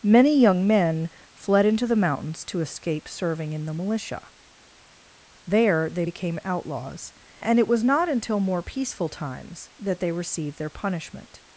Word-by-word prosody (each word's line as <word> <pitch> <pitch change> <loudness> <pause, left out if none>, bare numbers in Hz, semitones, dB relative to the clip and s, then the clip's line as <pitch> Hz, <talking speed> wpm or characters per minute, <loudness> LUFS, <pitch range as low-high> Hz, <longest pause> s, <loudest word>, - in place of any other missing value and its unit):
Many 250 +8 +7
young 195 -6 +6
men 165 -6 +3 0.2
fled 200 0 +3
into 220 +3 +3
the 235 -1 +1
mountains 160 -5 -1
to 180 - -4
escape 155 0 -4
serving 160 -3 -4
in 155 0 -6
the 155 - -6
militia. 205 +7 -5 1.2
There 185 -5 +3
they 175 -1 -2
became 170 -1 -4
outlaws, 180 -2 -6 0.3
and 230 +1 +3
it 230 - +4
was 235 0 +2
not 295 +7 +4
until 225 -7 -1
more 185 -2 0
peaceful 190 -3 -4
times 150 +4 -10
that 190 -3 -3
they 180 -2 -1
received 165 -3 -5
their 155 0 -6
punishment. 180 -3 -7
185 Hz, 155 wpm, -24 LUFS, 160-220 Hz, 1.2 s, Many